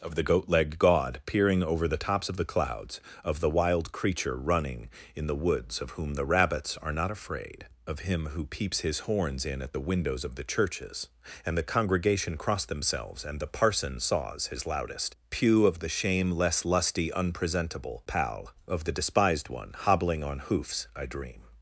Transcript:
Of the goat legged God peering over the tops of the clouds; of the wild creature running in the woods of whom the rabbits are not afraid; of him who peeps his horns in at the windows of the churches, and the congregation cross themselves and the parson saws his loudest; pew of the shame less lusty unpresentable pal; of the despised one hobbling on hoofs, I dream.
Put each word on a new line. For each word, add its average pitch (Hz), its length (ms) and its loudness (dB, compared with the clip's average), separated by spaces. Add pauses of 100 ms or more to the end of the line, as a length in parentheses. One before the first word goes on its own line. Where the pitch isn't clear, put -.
Of 82 140 -8
the 80 80 2
goat 85 260 4
legged 80 300 2
God 73 480 6
peering 98 360 4
over 82 240 0
the 78 120 0
tops 101 320 -2
of 92 80 -6
the 85 80 0
clouds; 62 560 -4 (200)
of 80 180 -2
the 78 100 2
wild 85 420 2
creature 87 420 -2
running 65 540 0 (260)
in 78 120 -4
the 73 100 0
woods 73 460 0
of 67 100 -8
whom 76 220 -4
the 69 100 -2
rabbits 80 540 2
are 78 140 -6
not 82 180 -2
afraid; - 560 -8 (200)
of 80 140 -6
him 85 280 -2
who 73 180 -4
peeps - 340 -4
his 78 200 -2
horns 80 440 0
in 67 160 -4
at 65 140 -8
the 67 80 -4
windows 73 440 0
of 65 120 -8
the 71 80 -8
churches, - 640 -2 (360)
and 82 140 0
the 82 60 0
congregation 92 760 2
cross 104 260 0
themselves 64 640 -6
and 76 140 -6
the 73 80 -2
parson 76 520 0
saws 65 480 -2
his - 200 -8
loudest; - 480 -6 (160)
pew 113 340 6
of 85 140 4
the 82 100 -4
shame 92 420 2
less 87 320 2
lusty 87 480 2
unpresentable 82 960 -2
pal; 55 460 -4 (160)
of 82 160 -2
the 78 80 0
despised 85 580 2
one 55 240 -10
hobbling 87 500 2
on 71 160 -4
hoofs, - 560 -2
I 69 120 -6
dream. 62 400 -10 (140)